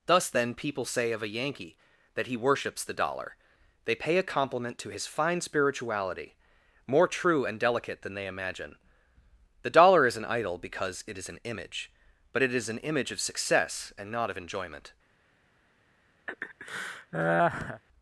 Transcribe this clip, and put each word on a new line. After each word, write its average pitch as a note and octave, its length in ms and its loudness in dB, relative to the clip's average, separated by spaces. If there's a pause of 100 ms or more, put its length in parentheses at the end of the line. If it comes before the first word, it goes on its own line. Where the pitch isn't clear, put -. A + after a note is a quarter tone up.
Thus E3+ 240 4
then A#2+ 240 0
people C#3 320 -4
say A#2 260 0
of A2 120 -2
a A2 40 -4
Yankee A2 500 -6 (380)
that A2+ 120 -2
he B2 100 -2
worships B2 460 2
the - 100 -8
dollar, C2+ 420 -4 (500)
they A2+ 100 2
pay D#3+ 220 0
a F#3 60 2
compliment B2+ 560 -2
to - 100 -10
his G2+ 180 -8
fine E3+ 340 -2
spirituality G#2+ 920 -2 (520)
more D3+ 200 6
true D#3+ 380 2
and G#2 140 -4
delicate A#2 420 0
than G2 140 -10
they G2 120 -6
imagine. F#2 480 -8 (840)
The C3 80 -6
dollar E3+ 360 10
is A2+ 120 2
an A2 80 -8
idol G2+ 320 -2
because F#2 500 -8
it G2+ 100 -10
is F#2 120 -10
an F2 140 -14
image; G2+ 480 -10 (400)
but A#2+ 120 2
it B2 100 2
is A2+ 160 -2
an A2+ 100 -6
image C#3 320 -2
of G2+ 80 -8
success - 800 -2
and G2+ 140 -10
not A#2 200 -2
of F#2 80 -8
enjoyment. F2 560 -10 (3000)